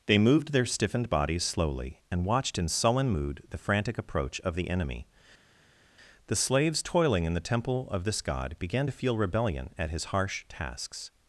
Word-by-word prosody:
They 105 -2 +8
moved 145 +9 +6
their 130 -4 +4
stiffened 120 0 0
bodies 80 +2 +1
slowly, 65 -8 -2
and 90 0 -1
watched 120 +6 +1
in 90 - 0
sullen 120 +9 +3
mood 70 - -3
the - - -8
frantic 105 0 0
approach 65 - -4
of 95 -2 -3
the 90 -1 -3
enemy. 70 -10 -3 1.2
The - - 0
slaves 150 +4 +4
toiling 150 - +3
in 85 +1 -1
the 85 - -1
temple 125 +8 -2
of 100 -3 -3
this 110 - 0
god 65 +6 -4
began 125 +10 -1
to 140 - -1
feel 130 -2 -1
rebellion 105 - -1
at 80 - -3
his 85 -1 -4
harsh 95 -1 -2
tasks. - - -8
100 Hz, 180 wpm, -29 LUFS, 85-125 Hz, 1.2 s, They